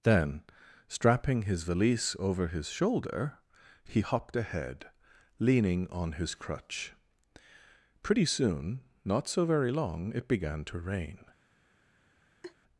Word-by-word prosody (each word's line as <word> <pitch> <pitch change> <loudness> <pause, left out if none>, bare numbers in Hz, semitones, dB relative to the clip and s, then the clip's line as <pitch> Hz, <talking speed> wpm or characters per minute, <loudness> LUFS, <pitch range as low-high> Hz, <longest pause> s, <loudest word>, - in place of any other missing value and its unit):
Then, 75 -10 +4 0.4
strapping 120 0 +4
his 95 -5 -1
valise 105 +8 +3
over 95 -1 0
his 80 -3 -5
shoulder, - - -1 0.5
he - - +1
hopped - - -2
ahead, 85 - -4 0.5
leaning 105 -7 +4
on 85 -2 -4
his - - -3
crutch. - - -7 1.1
Pretty 205 -2 +4
soon, 115 - 0 0.2
not 100 +8 0
so 180 -4 +2
very 150 -7 +3
long, 110 - -2
it 120 0 -4
began 80 - -1
to 90 - -7
rain. 90 -4 -6
100 Hz, 115 wpm, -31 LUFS, 85-120 Hz, 1.1 s, Then